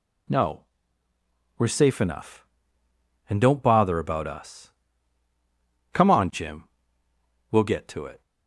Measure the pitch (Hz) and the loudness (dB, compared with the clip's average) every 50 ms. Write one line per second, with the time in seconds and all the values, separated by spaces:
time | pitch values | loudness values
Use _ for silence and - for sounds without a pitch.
0 | _ _ _ _ _ - 139 135 110 78 73 - _ _ _ _ _ _ _ _ | _ _ _ _ _ -4 -2 -2 -2 -2 -4 -12 _ _ _ _ _ _ _ _
1 | _ _ _ _ _ _ _ _ _ _ _ _ 120 113 - - 151 139 - - | _ _ _ _ _ _ _ _ _ _ _ _ -4 -4 0 2 2 2 2 0
2 | 113 87 73 - - - - - _ _ _ _ _ _ _ _ _ _ _ _ | -4 -4 -4 -10 -16 -20 -20 -20 _ _ _ _ _ _ _ _ _ _ _ _
3 | _ _ _ _ _ _ - 101 120 127 147 135 - 127 113 110 104 92 85 82 | _ _ _ _ _ _ -2 2 2 2 2 2 2 4 4 4 4 2 -2 -4
4 | 78 82 80 78 78 73 73 80 - - - - - _ _ _ _ _ _ _ | -4 -6 -6 -6 -6 -8 -12 -14 -16 -20 -20 -20 -20 _ _ _ _ _ _ _
5 | _ _ _ _ _ _ _ _ _ _ _ _ _ _ _ _ _ _ _ - | _ _ _ _ _ _ _ _ _ _ _ _ _ _ _ _ _ _ _ 2
6 | 180 196 180 117 95 85 - - 87 78 76 80 - _ _ _ _ _ _ _ | 4 4 4 2 2 -2 -6 -8 -12 -10 -12 -16 -18 _ _ _ _ _ _ _
7 | _ _ _ _ _ _ _ _ _ _ - 110 107 110 98 78 - - - - | _ _ _ _ _ _ _ _ _ _ 0 0 2 2 -2 -4 -6 -12 -14 -12
8 | 73 67 65 _ _ _ _ _ _ | -12 -14 -18 _ _ _ _ _ _